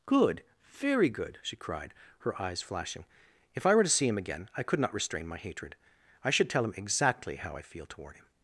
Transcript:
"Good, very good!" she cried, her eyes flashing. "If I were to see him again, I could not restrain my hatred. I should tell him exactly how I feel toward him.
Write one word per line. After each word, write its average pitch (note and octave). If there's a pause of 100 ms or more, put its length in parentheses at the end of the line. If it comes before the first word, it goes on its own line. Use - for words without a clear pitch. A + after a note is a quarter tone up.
"Good, G3+ (200)
very C4+
good!" -
she -
cried, D2+ (260)
her -
eyes F2+
flashing. F2 (480)
"If -
I G3
were A3
to F3+
see C#3
him G#2+
again, F2
I B2+
could -
not C3
restrain E2+
my E2+
hatred. - (480)
I B2+
should D#3+
tell C3
him A2+
exactly G#2
how D2
I D2
feel D#2
toward D2
him. - (180)